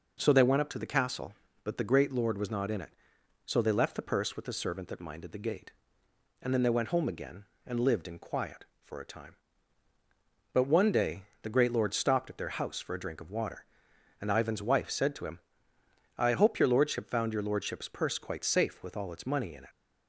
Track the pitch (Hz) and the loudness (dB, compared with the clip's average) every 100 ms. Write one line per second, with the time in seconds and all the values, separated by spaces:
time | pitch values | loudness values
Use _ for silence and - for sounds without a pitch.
0 | _ - - 135 123 135 147 - - 143 | _ 0 4 6 6 4 0 -6 -2 0
1 | 127 - 71 - _ _ - - 104 135 | 0 -6 -10 -12 _ _ -8 -4 4 4
2 | 143 127 117 101 101 104 98 107 80 _ | 4 0 0 0 -2 -2 -2 -4 -6 _
3 | _ _ _ _ - 127 110 107 143 - | _ _ _ _ -2 2 4 4 2 0
4 | - 107 104 - 120 113 98 85 90 - | -2 -2 -2 -6 -8 -6 -4 -6 -8 -10
5 | 85 78 85 101 110 98 - _ _ _ | -10 -10 -10 -6 -6 -6 -12 _ _ _
6 | _ _ _ _ 127 127 123 117 113 175 | _ _ _ _ -2 2 2 2 2 0
7 | 139 82 65 87 - _ - 123 127 107 | 0 -4 -10 -12 -18 _ -6 0 2 2
8 | 90 85 - 139 90 - - _ _ 71 | -2 -12 -6 -6 -6 -10 -20 _ _ -10
9 | 69 82 73 _ _ _ _ _ _ _ | -10 -14 -18 _ _ _ _ _ _ _
10 | _ _ _ _ _ 131 135 160 214 120 | _ _ _ _ _ 0 4 4 6 4
11 | 90 90 - _ 113 123 123 120 107 - | 2 -2 -14 _ 0 2 4 2 0 0
12 | - 131 - - 85 - 135 - - 92 | 2 2 0 -8 -6 -4 -6 -6 -8 -6
13 | 90 80 82 107 107 - _ _ _ _ | -6 -8 -8 -4 -4 -6 _ _ _ _
14 | _ _ 104 104 113 107 104 131 - - | _ _ 0 2 2 -2 2 0 0 -2
15 | 143 143 85 85 _ _ _ _ _ _ | -2 -2 -8 -8 _ _ _ _ _ _
16 | _ - 123 117 208 - 139 123 147 - | _ -2 0 4 4 4 4 4 4 0
17 | - 120 113 107 104 104 - 90 - - | -2 -2 0 -2 -2 -2 -4 -8 -12 -4
18 | 151 - - - - 185 151 - 92 104 | -4 -4 -6 -6 0 0 0 -4 -8 -6
19 | 98 85 127 143 95 73 65 _ _ _ | -6 -6 -4 -2 -4 -10 -18 _ _ _